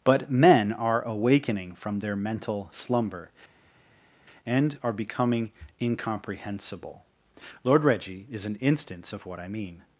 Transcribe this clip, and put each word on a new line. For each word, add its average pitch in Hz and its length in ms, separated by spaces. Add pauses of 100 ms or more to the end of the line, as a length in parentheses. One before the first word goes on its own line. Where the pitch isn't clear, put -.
But 131 280
men 127 420
are 113 300
awakening 110 720
from 104 240
their 104 160
mental 104 560
slumber, 101 580 (1160)
and 139 380
are 120 100
becoming 117 580 (300)
incomprehensible. 101 1200 (580)
Lord 147 220
Reggie 98 480
is 107 140
an 107 140
instance 127 520
of 101 120
what 90 160
I 90 80
mean. 95 360 (160)